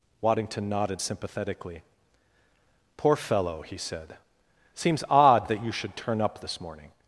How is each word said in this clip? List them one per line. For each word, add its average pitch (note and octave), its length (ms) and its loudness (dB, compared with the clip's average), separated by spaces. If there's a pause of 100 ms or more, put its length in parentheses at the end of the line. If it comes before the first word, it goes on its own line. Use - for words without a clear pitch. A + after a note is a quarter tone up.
(200)
Waddington A2 480 0
nodded G2+ 320 -4
sympathetically. G2 840 -8 (1120)
"Poor D3+ 180 4
fellow!" F2 460 -2
he F#2 160 -14
said. E2 400 -10 (580)
"Seems E3 340 0
odd C3+ 380 8
that G#2+ 160 -2
you A#2 80 -4
should - 240 -8
turn A2 260 -2
up G#2 200 -2
this - 180 -12
morning. D#2+ 320 -14 (160)